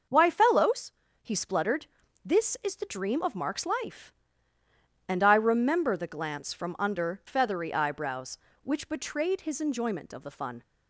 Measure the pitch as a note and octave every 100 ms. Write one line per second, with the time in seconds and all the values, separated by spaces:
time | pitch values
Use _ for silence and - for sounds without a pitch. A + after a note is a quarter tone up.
0 | _ C#4 E4+ - A#4 C4+ C#4 C5 - _
1 | _ _ - G#3+ - F3+ E3 D4+ - _
2 | _ _ F#3 G4 - - G4+ - - G3
3 | G3 C#4 E4+ F#3+ C#3+ - E4+ A#4 F#4+ -
4 | - _ _ _ _ _ _ _ _ _
5 | - F#3 G3+ G#3+ A3 A#3 B3 E4+ C#4+ F3+
6 | E3+ D3+ D#3+ D3 - - F3+ E3+ G3+ F#3
7 | E3+ F#3+ - C4 B3 F#3 E3 D3 D3 D3
8 | C#3+ C3 C3 - _ _ - D4 - D4+
9 | - D4 E4+ F#4+ - C#4 D4+ A#3 A#3 F3+
10 | - B2+ C#3 - C3 A#2+ _ _